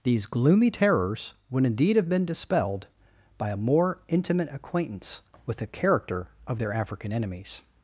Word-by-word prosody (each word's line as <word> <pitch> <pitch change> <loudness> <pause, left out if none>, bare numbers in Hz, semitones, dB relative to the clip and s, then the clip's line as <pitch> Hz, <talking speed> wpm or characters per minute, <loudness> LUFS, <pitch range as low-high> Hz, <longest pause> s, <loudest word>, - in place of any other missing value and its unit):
These 120 -5 +2
gloomy 160 - +5
terrors 110 - +1 0.2
would 130 +1 +2
indeed 140 - +3
have 215 -7 +4
been 185 0 +2
dispelled 160 - -1 0.5
by 105 - -3
a 100 - -4
more 155 - +2
intimate 175 -1 +1
acquaintance 140 - -5 0.2
with - - -5
the - - -6
character 90 0 0 0.2
of 125 -2 -4
their 110 -3 -2
African 105 0 -5
enemies. 100 -4 -4
125 Hz, 155 wpm, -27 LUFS, 105-175 Hz, 0.5 s, gloomy